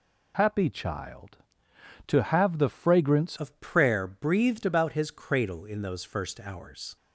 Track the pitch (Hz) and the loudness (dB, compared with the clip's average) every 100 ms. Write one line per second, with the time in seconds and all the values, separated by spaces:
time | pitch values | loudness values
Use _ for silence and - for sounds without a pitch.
0 | _ _ _ - 208 - 165 - 190 147 | _ _ _ 0 2 2 0 0 -6 -6
1 | 127 123 - - _ _ _ _ - - | -10 -16 -20 -20 _ _ _ _ -20 -20
2 | - 143 - 165 196 160 135 - 165 180 | 0 2 4 2 2 2 -2 0 4 4
3 | 143 147 170 - 147 _ - 175 135 104 | 6 2 2 -6 -12 _ 0 4 4 2
4 | 95 98 147 196 247 226 196 165 160 151 | -2 -6 -2 2 0 0 -2 0 0 -2
5 | 151 - - 139 101 85 104 104 101 92 | -4 -8 -2 -2 0 -6 -8 -6 -4 -6
6 | - 104 90 - 101 95 71 65 - - | -6 -6 -6 -10 -12 -14 -16 -16 -16 -18
7 | _ | _